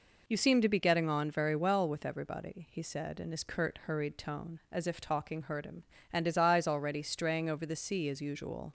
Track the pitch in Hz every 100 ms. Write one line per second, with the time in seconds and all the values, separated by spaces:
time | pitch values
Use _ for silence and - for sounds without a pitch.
0 | _ - _ 214 269 254 214 202 175 170
1 | 160 147 151 151 151 156 180 196 170 147
2 | - 143 143 - 160 - 165 - 165 156
3 | 156 160 170 160 - - 165 - - 156
4 | 147 - - 143 165 165 _ 175 170 165
5 | - 151 - 160 147 147 147 170 - -
6 | - 175 165 170 170 175 165 147 147 147
7 | 147 - 165 160 160 156 156 160 - 196
8 | 147 139 143 143 123 117 131